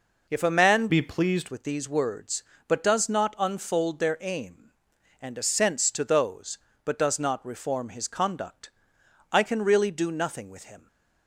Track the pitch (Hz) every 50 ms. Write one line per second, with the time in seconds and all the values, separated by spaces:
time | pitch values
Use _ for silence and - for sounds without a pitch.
0 | _ _ _ _ _ _ 151 139 175 170 165 175 180 196 208 226 226 208 170 160
1 | 139 - - - 170 185 185 180 - - 131 117 _ 147 147 147 135 135 143 151
2 | 135 117 101 104 104 - - - _ _ - _ _ - 165 160 - 208 214 226
3 | 214 - 214 214 214 214 - - 196 190 196 190 - - 185 165 165 165 160 151
4 | 165 160 156 - 185 190 190 156 113 90 85 _ - _ _ _ _ _ _ _
5 | _ _ _ _ 127 131 120 123 123 - - - 220 202 156 123 - - - -
6 | 143 - 156 151 127 101 92 - - - - _ _ _ _ _ _ 147 143 -
7 | 156 143 139 - 147 139 131 123 - 127 120 - - 151 135 127 123 113 98 123
8 | 110 - - - 185 196 185 139 98 87 _ _ - - _ _ _ _ _ _
9 | _ _ _ _ _ _ - 190 214 - 233 220 208 196 202 208 208 208 165 147
10 | 170 170 165 156 165 156 - 135 104 95 95 92 - - 104 92 82 _ _ _
11 | _ _ _ _ _